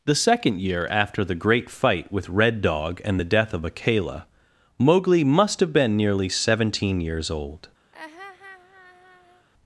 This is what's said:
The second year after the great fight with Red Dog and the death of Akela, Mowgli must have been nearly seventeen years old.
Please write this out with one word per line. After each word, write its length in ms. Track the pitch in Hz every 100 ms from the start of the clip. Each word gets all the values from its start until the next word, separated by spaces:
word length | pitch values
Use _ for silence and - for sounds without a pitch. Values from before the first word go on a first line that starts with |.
The 100 | -
second 440 | 147 - 233 139 92
year 280 | 95 87 85
after 360 | 104 104 -
the 120 | 92
great 340 | 87 101 120 123
fight 420 | - 127 90 -
with 160 | 98 90
Red 320 | 92 113 113
Dog 420 | 95 78 80 90
and 140 | 107 95
the 80 | 85
death 280 | 107 110
of 120 | 87
Akela, 640 | 80 - - 110 80 65 - _ _ _ _ -
Mowgli 460 | 131 185 180 175
must 340 | 139 156 208 -
have 140 | 180
been 240 | 151 123 107
nearly 320 | 104 98 95
seventeen 720 | - - 110 110 - 101 92
years 320 | 82 80 78
old. 360 | 78 71 80 - _ _ - 320 330 392 381 392 381 359 381 359 359 370 370 359 359 _ _